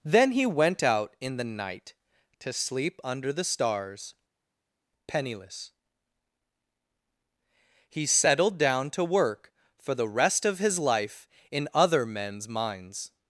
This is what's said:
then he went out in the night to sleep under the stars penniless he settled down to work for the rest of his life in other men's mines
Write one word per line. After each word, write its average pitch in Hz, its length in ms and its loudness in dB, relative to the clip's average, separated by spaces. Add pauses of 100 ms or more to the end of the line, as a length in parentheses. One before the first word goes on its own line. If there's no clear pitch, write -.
then 226 280 6
he 254 140 2
went 170 360 2
out 110 400 2
in 131 160 -6
the 123 60 -4
night 104 500 -8 (460)
to 131 120 -8
sleep 135 520 -4
under 131 280 -4
the 160 120 -4
stars 101 720 -4 (920)
penniless 117 680 -8 (2250)
he 156 180 -6
settled 170 520 4
down 135 340 2
to 185 120 0
work 170 480 0 (260)
for - 160 -6
the 117 140 0
rest 127 360 2
of 202 140 0
his 190 220 0
life 113 480 -2 (240)
in 143 220 -4
other 156 320 4
men's 104 420 -8
mines 104 640 -8 (180)